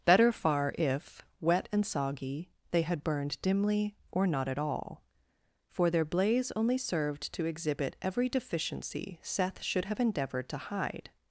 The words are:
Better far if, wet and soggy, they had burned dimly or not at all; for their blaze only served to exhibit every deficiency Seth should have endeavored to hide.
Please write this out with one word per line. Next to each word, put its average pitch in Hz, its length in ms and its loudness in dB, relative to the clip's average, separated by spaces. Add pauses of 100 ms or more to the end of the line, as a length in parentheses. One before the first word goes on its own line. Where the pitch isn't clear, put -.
Better 226 280 8
far 143 460 0
if, 143 440 -2 (180)
wet 170 320 2
and 208 140 4
soggy, 139 640 -4 (220)
they 170 100 4
had 156 220 -2
burned 147 380 -2
dimly 208 540 0 (160)
or 190 140 2
not 139 220 0
at 135 100 -2
all; - 460 -4 (680)
for 175 200 2
their 165 160 2
blaze 208 500 2
only 233 220 2
served 147 560 -2
to 165 120 -2
exhibit 156 560 -2
every 240 260 0
deficiency - 960 -4
Seth - 400 -2
should - 240 -2
have 202 140 -6
endeavored 139 500 -2
to 143 80 -6
hide. - 540 -6 (200)